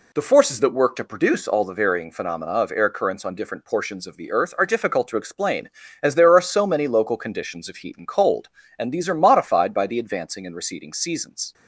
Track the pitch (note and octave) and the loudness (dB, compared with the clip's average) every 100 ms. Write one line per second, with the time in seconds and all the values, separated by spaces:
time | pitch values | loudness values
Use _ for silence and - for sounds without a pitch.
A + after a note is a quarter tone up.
0 | _ - - C#4+ C4+ A#2+ B2 A#2+ B2+ - | _ -8 6 6 6 2 0 4 2 0
1 | - G#2 - E4+ - G#2+ F#2+ F#2 G#2 F2+ | -10 -2 0 0 0 0 0 0 0 0
2 | E2 - F2+ E2 D#2+ G#2+ F#2+ - G#2 - | -4 -8 -6 -6 -4 -2 -2 0 0 0
3 | G2 G2 G2 F#2 - F#2 _ G#2+ - G2 | -4 -4 -10 -8 -10 -10 _ -4 -4 -10
4 | F#2 E2+ E2 A2 E3+ - F#3 A3 F#3 C3+ | -14 -14 -4 -2 -2 -2 -2 0 0 -2
5 | A#2+ A2 - - G3 G2+ - - - - | -2 -4 -6 -6 -4 -4 -8 -20 -20 -4
6 | D3 C#3 E3+ F3+ F3 G3+ G3+ D3+ D3 A2+ | 0 6 8 8 4 0 2 0 2 2
7 | A2 A#2 B2 F2+ D#2 E2+ F2+ - F2 - | 2 -4 -6 -8 -10 -12 -16 -14 -16 -14
8 | E2+ - F#3+ C2+ - _ _ - A#2 E3 | -6 2 2 0 -6 _ _ -8 -6 -4
9 | F3 D#3+ F#3+ C4+ - F2+ F#2+ G#2 G2 A#2 | -4 2 6 4 4 2 2 0 -2 -4
10 | A2+ F#2+ E2 G2+ F#2 E2+ - F2+ D2+ - | -4 -8 -6 -12 -12 -10 -10 -12 -12 -8
11 | E3+ E3 - - - _ | -6 -6 -8 -10 -12 _